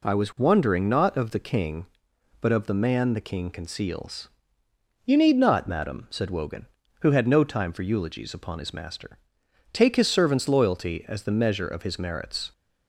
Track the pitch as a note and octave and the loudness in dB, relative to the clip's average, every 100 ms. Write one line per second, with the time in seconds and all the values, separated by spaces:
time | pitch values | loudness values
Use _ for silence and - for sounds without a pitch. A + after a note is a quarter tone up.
0 | G#2 G2+ G#2 - C#3 G#3 A#2 F2+ G2 C3 | 0 0 -2 0 4 4 4 2 2 2
1 | F#3 - A2+ G#2 - A#2+ D#2+ D#2 G2 _ | 2 0 -4 -6 -4 -4 -2 -6 -12 _
2 | _ _ _ _ A#2 A2+ G2+ G2+ A#2+ B2+ | _ _ _ _ 0 0 0 0 2 2
3 | B2 A2 - F#2+ F2 - E2+ - G2 E2 | 0 -2 -4 -6 -6 -8 -12 -6 -4 -6
4 | - - - _ _ _ _ _ _ _ | -10 -14 -18 _ _ _ _ _ _ _
5 | - C#4+ D#4+ B3+ B3 G#2+ - E2 D2 C2+ | 2 6 6 6 4 4 0 -6 -6 -10
6 | - - F#2 F2 D2+ - - _ _ _ | -12 -8 -4 -4 -6 -10 -16 _ _ _
7 | D#3 C#3 A#2 D3+ D3 A2+ F2+ F2+ F#2+ A2 | 2 4 4 4 2 -2 -4 -4 -4 -2
8 | D#2+ - - - - E2 C#2+ D#2+ D#2+ - | -4 -8 -12 -12 -10 -8 -10 -10 -12 -14
9 | - - _ _ _ _ _ - B3 B3 | -18 -20 _ _ _ _ _ 2 4 4
10 | A3+ - E3 C3 - C#3 G#2+ F2+ F2 E2 | 2 4 4 2 2 2 2 0 -6 -8
11 | - G#2 - G#2+ A#2 G2 F2 - G2 - | -8 -8 -2 0 0 0 -6 -6 -8 -6
12 | F2 E2 - - - _ _ _ | -6 -6 -8 -10 -10 _ _ _